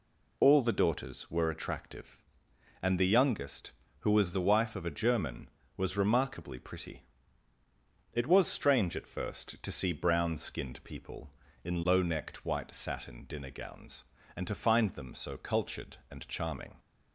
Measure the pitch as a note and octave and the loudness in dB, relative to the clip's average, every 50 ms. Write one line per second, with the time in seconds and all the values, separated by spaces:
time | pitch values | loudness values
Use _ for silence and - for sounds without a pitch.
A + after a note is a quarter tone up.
0 | _ _ _ _ _ _ _ _ B2 C#3 D3 D3 A#2 A#2 G#2 - F#2+ E2+ D2+ - | _ _ _ _ _ _ _ _ 6 8 8 8 6 2 2 4 4 2 2 0
1 | - C2+ B1+ - - - D2+ E2+ E2 D#2+ D#2 - - - D#2+ C#2+ - _ - - | -6 -10 -10 -10 -10 -2 0 0 2 2 0 -2 -4 -4 -4 -6 -6 _ -14 -14
2 | - - - _ _ _ _ _ _ _ _ _ _ - _ _ - F#2+ F#2+ E2+ | -14 -14 -20 _ _ _ _ _ _ _ _ _ _ -20 _ _ 0 0 2 2
3 | F#2 F#2 G2+ A#2+ C#3 C#3+ A2 - C#2 C#2+ - - - - - _ _ _ _ _ | 4 4 6 6 4 4 0 -2 -4 -4 -4 -6 -6 -8 -20 _ _ _ _ _
4 | - G#2+ G#2 G#2+ G2 F2 F2 F#2+ F2+ F#2+ G#2 A2 A#2 A2+ - G2 D#2+ F2 D2 - | 2 4 4 4 4 4 0 2 4 4 4 4 2 -2 -6 -6 -6 -6 -4 0
5 | G#2+ A#2+ B2 A2 E2+ C2 A#1+ A1+ - - _ _ _ _ _ - F#2+ F2+ - G2+ | 2 2 2 2 -2 -4 -6 -10 -16 -18 _ _ _ _ _ -4 -4 -2 0 0
6 | G2 G2+ A2+ B2 C3+ B2+ - - E2 - C2 B1+ - - - E2+ - - G1+ - | 2 4 4 2 0 0 -6 -12 -10 -10 -10 -10 -10 -10 -10 -10 -10 -10 -12 -14
7 | _ _ _ _ _ _ _ _ _ _ _ _ _ _ _ _ _ _ _ _ | _ _ _ _ _ _ _ _ _ _ _ _ _ _ _ _ _ _ _ _
8 | _ _ _ A#2+ A#2+ C3+ F3 G3 F3+ - - - - C#3+ C#3 B2 G2 E2+ - D2 | _ _ _ -2 2 4 4 4 4 2 -2 2 4 4 4 4 2 0 -2 -4
9 | - - - C#2 C2 A1 - - - - - - - G2+ F#2 - - F2+ E2+ D2 | -8 -6 -6 -4 -4 -4 -6 -8 -10 -12 -10 -8 -4 0 0 2 2 2 -2 0
10 | - F2 E2+ E2+ E2+ E2 E2 D#2 - - - D#2+ C#2+ B1+ B1 - - - D2+ C2+ | 0 2 2 2 2 0 -2 -4 -4 -6 -6 -6 -6 -6 -10 -12 -12 -10 -10 -10
11 | - - B1 G#1+ C2 C#2 - _ _ - _ _ _ F2 F2+ E2+ E2 F2 F#2 F#2+ | -10 -10 -12 -12 -12 -14 -18 _ _ -20 _ _ _ -4 -2 2 4 4 4 4
12 | F#2 E2+ E2 D2+ C#2 - - - - E2 D2+ D2 C2+ - - - - - C#2+ C#2 | 4 2 -2 -2 -4 -8 -14 -8 -4 -2 -2 -2 -4 -4 -2 -2 -2 -2 -2 -6
13 | - - A#1+ A#1 A#1 B1+ D#2 C#2+ C#2 C2+ A#1+ - A1+ G1+ G1+ G1+ G#1 A1+ - - | -8 -12 -12 -14 -10 -10 -8 -8 -8 -10 -10 -10 -10 -10 -12 -14 -12 -12 -12 -12
14 | - _ _ _ - - - F2+ F#2 - G#2 - - A#2 A2 A#2 A2+ F#2+ - - | -12 _ _ _ -20 -14 -6 -6 -4 -4 -4 0 2 4 4 4 4 2 -2 -6
15 | C2+ B1+ A#1 - - D2 C#2 C2+ - - A2 A2+ G2+ - - - A1 C#2 - - | -10 -8 -8 -8 -6 -6 -8 -8 -4 0 0 0 0 -2 -8 -10 -10 -12 -16 -20
16 | - _ C#2+ C#2 - - - - E2+ D#2+ D2+ C2 G1+ - - - _ _ _ _ | -18 _ -12 -12 -10 -10 -6 -4 -4 -4 -4 -6 -10 -14 -16 -20 _ _ _ _
17 | _ _ | _ _